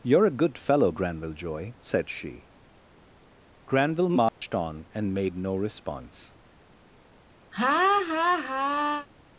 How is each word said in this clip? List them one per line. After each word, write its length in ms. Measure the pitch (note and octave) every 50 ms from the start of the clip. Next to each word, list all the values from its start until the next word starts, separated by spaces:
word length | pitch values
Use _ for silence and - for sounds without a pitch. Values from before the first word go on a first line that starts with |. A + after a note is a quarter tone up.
| -
"You're 220 | B2 C3+ F3 G#3+
a 60 | G3
good 260 | C#3+ A2+ D#3+ D#3+ -
fellow, 340 | - - - C#3+ D3 A#2+ F2+
Granville 420 | D#2+ - F#2 F2 E2+ D#2+ D#2+ D#2+ D#2+
Joy," 420 | D#2 F2 E2+ D#2 D#2 F2+ A2+ A#2+ -
said 300 | - - - F#2 D#2+ -
she. 380 | - - - D2+ B1 - - - - - - - - - - - - - - _ - - - - - - - - - - -
Granville 440 | - C3+ C3 C#3 D3+ D#3+ D#3+ F3+ F3+
marched 460 | F3 B2+ A#2 A2+ - - - - -
on 320 | G2 E2+ D#2+ D#2 E2 E2+ - -
and 200 | A2 G#2+ G2 F#2+
made 240 | G2 G2 F#2+ F2
no 180 | F#2 F#2 F#2+ F#2+
response. 800 | F#2+ G2+ G#2+ - - _ F#2 D2+ C2 B1 - - - - - - - - - - - - - - - - - - - _ _ - - _ - - - - - - F#3+ B3 C4 D4 E4 F#4 G4 G4+ G4+ F#4+ E4 D#4+ D#4+ E4 F4 F4+ E4+ C4+ C4 C4+ C4+ C4+ C#4 C#4+ D4 D4 D4 D4 D4 C#4+ - - - - - -